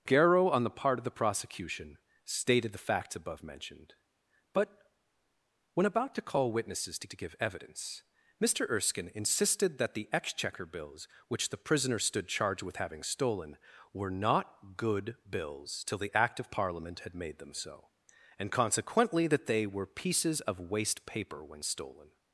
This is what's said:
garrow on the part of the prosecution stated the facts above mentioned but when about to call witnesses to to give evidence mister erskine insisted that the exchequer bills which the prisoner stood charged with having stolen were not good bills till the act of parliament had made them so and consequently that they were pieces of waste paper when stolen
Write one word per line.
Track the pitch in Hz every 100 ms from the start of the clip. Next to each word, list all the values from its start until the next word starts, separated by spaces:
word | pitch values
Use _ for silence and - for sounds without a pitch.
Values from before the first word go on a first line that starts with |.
garrow | - 135 170 180 185
on | 127
the | 117
part | - 139 123
of |
the | 120
prosecution | - 110 101 - - 85 - 78 71 _ _
stated | - - - 123 110
the | 98
facts | - 98 -
above | - 82 80
mentioned | 80 71 - 73 76 _ _ _ _ _ _
but | 196 208 - _ _ _ _ _ _ _ _ _
when | -
about | 196 226 269
to | -
call | - - 127
witnesses | 113 101 - - 80
to | -
to | -
give | 87 -
evidence | 110 82 - - - - _ _ _ _
mister | 226 - 254
erskine | 110 - - 90
insisted | 107 107 - 202 - 185 147
that | 117
the | - 107
exchequer | 160 - - 104 - 85
bills | 85 73 76 - - _
which | 117 -
the | -
prisoner | - 151 131 113
stood | - 107 90
charged | - 104 95
with | 92 -
having | 90 78
stolen | - - 131 101 78 73 - - -
were | 95 98
not | 95 107 160 - - 98 92
good | 117 101 101 - 101
bills | 98 76 71 73 -
till | - 101
the | 101 107
act | 117 -
of | -
parliament | - 95 85 82 87
had | -
made | 87 82 73
them | 71
so | - - 76 _ _ _ _ - -
and | 101
consequently | - 110 - - - 240 165 165
that | 147 -
they | 110
were | 104 98 95
pieces | - 185 170 170 156
of | - 92
waste | 87 107 107 - -
paper | 110 95 73
when | 76 76
stolen | - - 67 69 73 _ _